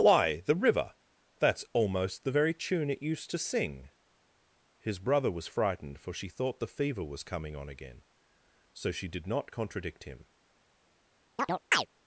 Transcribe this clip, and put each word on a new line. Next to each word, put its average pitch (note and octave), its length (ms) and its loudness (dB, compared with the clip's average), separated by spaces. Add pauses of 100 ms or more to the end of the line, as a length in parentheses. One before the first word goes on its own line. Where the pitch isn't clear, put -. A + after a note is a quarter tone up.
"Why, G2 400 6
the D3+ 140 2
river. D#3+ 400 2 (420)
That's - 260 4 (100)
almost F#2+ 500 2
the C3+ 80 -2
very D3+ 240 2
tune D#3+ 340 -2
it C#3 140 -4
used D#3 260 -4
to - 80 -4
sing." C#2+ 540 -4 (880)
His G#2 180 -4
brother B2 340 2
was E2+ 160 -6
frightened, F2+ 520 -2
for - 120 -10
she F#2 160 -8
thought C3 320 -4
the A#2 60 -2
fever C3 380 -4
was C#2+ 200 -8
coming D#2 320 -6
on C#2+ 140 -10
again. C2+ 340 -16 (720)
So - 180 -4
she F#2 160 -6
did E2+ 200 -8
not A#2 240 -4
contradict F#2+ 540 -8
him. C2+ 200 -14 (1800)